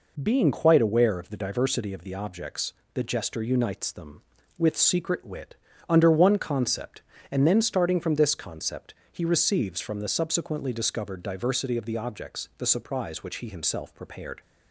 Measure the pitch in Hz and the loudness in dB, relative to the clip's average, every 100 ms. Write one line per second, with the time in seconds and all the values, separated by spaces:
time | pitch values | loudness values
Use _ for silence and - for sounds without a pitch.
0 | _ - 139 262 175 - 160 160 110 117 | _ -6 0 4 2 4 6 6 6 4
1 | 117 90 - 104 98 110 131 - 104 95 | 4 2 -6 -6 -4 -2 0 -2 -4 -8
2 | 90 92 104 90 73 - - _ _ - | -8 -6 -6 -8 -10 -8 -10 _ _ -6
3 | 120 117 - 120 113 127 113 95 - - | -4 -4 -4 -4 0 0 0 -4 -8 -10
4 | 76 78 _ _ _ - 165 - - 180 | -16 -16 _ _ _ 2 2 4 2 2
5 | 175 180 - 87 - - _ - - 165 | -2 -4 -4 -12 -12 -20 _ -20 4 6
6 | 165 156 185 202 - 139 120 - - - | 8 8 6 4 0 0 0 -2 -8 -16
7 | _ - - 139 147 214 220 180 175 180 | _ -20 -4 2 4 4 2 2 2 0
8 | 160 147 143 - - 80 - 73 - - | 0 2 2 0 -8 -8 -8 -8 -14 -20
9 | _ - 165 170 - 196 101 85 - 104 | _ -6 0 0 2 0 0 -4 -6 -6
10 | 104 - 165 - - 151 131 117 113 - | -4 -2 0 -2 -2 -4 -4 -4 -4 -4
11 | 98 92 101 95 120 127 123 120 107 110 | -8 -8 -8 -4 -2 -2 -2 -2 -2 -4
12 | 120 107 73 - - _ 123 123 - 135 | -6 -8 -12 -10 -14 _ -2 -2 -2 -6
13 | 92 80 92 - 113 95 - - 73 - | -4 -8 -10 -10 -10 -4 -4 -4 -8 -14
14 | - - 76 - _ _ _ | -14 -12 -10 -12 _ _ _